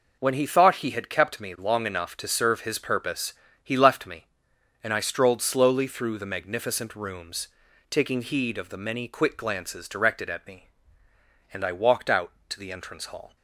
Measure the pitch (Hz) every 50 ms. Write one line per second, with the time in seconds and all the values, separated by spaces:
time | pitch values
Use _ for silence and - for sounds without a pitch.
0 | _ _ _ _ 131 135 131 139 147 127 - 180 180 190 175 - - 131 104 117
1 | - _ - 151 151 - - - 104 95 87 85 92 101 113 117 113 107 95 90
2 | 87 - - - - 101 - - 120 117 113 - - 113 107 - - - 110 95
3 | - 90 85 - - - - _ _ _ _ _ _ - 139 127 135 131 123 -
4 | - 95 87 80 _ _ _ _ _ _ _ _ _ _ _ _ - 110 110 107
5 | - - - - 131 123 120 107 - - - 135 127 127 131 131 135 131 - -
6 | 123 117 110 104 101 98 95 90 80 95 107 117 - 123 - - 120 110 - 107
7 | 104 98 92 87 85 85 - - - - _ _ _ _ _ _ _ _ - 151
8 | 135 - 131 123 117 - 147 139 127 117 107 104 90 - - 92 101 110 113 123
9 | 120 113 - - 156 - - - 117 110 101 92 87 - - 90 - - - 98
10 | 107 110 - - 104 90 85 87 _ - 95 90 _ _ _ _ _ - - _
11 | _ _ _ _ _ _ _ _ _ _ - 98 95 92 90 90 107 120 123 -
12 | - - 113 95 87 - _ _ _ _ - - 101 92 92 92 - - - -
13 | - - - 85 - - _ _